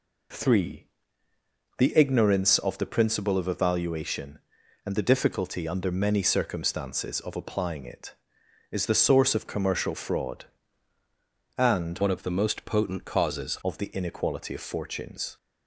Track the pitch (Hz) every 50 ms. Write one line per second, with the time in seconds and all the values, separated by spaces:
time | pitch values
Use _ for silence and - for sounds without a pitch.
0 | _ _ _ _ _ _ - - - 139 120 101 87 - 73 78 _ _ _ _
1 | _ _ _ _ _ _ _ _ _ _ _ _ _ _ _ - 127 143 - 165
2 | 147 131 135 120 110 104 101 95 95 - - - - 95 - - 98 - - -
3 | 110 110 - - 98 101 95 95 85 92 87 - 92 90 90 87 85 85 82 80
4 | 78 - - - 73 71 71 - _ _ _ _ _ _ _ _ _ 101 98 104
5 | 92 113 131 - - 139 - - 92 - - 90 82 80 87 95 87 92 87 92
6 | 101 104 104 101 92 - - 101 87 - - 85 80 - - 85 69 65 67 -
7 | - 58 - - - 90 - 92 85 - - 98 90 87 82 71 65 60 - _
8 | - - - _ _ _ _ _ _ _ _ _ _ _ - 104 - - 110 -
9 | - - 135 135 127 - - 110 - - - 104 98 95 92 - - 92 80 -
10 | - - 92 78 69 64 64 - - _ _ _ _ _ _ _ _ _ _ _
11 | _ _ _ _ _ _ _ _ _ _ _ - 127 123 110 92 85 82 85 -
12 | 101 98 92 - - 92 87 92 104 107 - - _ - - 104 107 - 92 92
13 | - - - 98 85 78 71 73 69 71 - - - 95 - - 101 - - 98
14 | 90 85 - - - 82 73 73 - - 69 - - - - 82 76 - - -
15 | - - - - - - - _ _ _ _ _ _